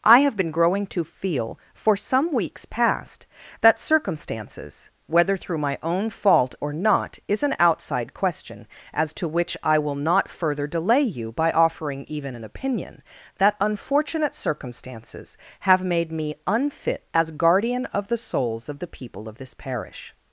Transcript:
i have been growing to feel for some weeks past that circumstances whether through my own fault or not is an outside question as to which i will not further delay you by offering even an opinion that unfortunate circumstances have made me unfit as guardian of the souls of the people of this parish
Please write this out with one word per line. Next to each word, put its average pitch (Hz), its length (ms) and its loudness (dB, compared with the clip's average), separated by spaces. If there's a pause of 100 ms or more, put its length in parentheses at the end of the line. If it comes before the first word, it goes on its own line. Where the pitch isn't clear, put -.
i 233 180 8
have 285 140 2
been 180 140 0
growing 170 380 2
to 175 160 -2
feel 151 560 -4 (160)
for 214 200 2
some 285 380 0
weeks 202 320 -2
past - 640 -2 (340)
that 226 160 6
circumstances 131 1120 -4 (160)
whether 175 320 2
through 170 220 -4
my 143 240 -2
own 185 260 -2
fault - 500 4
or 147 140 -4
not 160 540 0
is 202 160 0
an 285 160 0
outside 139 560 2
question 113 520 -4 (260)
as 156 200 0
to - 140 -4
which 165 340 0
i 156 160 4
will 147 200 0
not 165 300 2
further 147 380 -2
delay 175 380 2
you 123 280 -2
by 160 200 2
offering 151 560 2
even 139 280 -6
an 117 120 -8
opinion 165 580 -4 (360)
that 202 220 4
unfortunate 285 760 0
circumstances - 1000 -6 (240)
have 185 240 2
made 170 280 0
me 156 240 -4 (100)
unfit 226 680 -2
as 160 180 2
guardian 208 540 2
of 196 220 -4
the 233 100 -2
souls 117 500 -2
of 143 120 -8
the - 80 -6
people 110 420 -10
of 107 60 -16
this - 180 -8
parish - 600 -8 (200)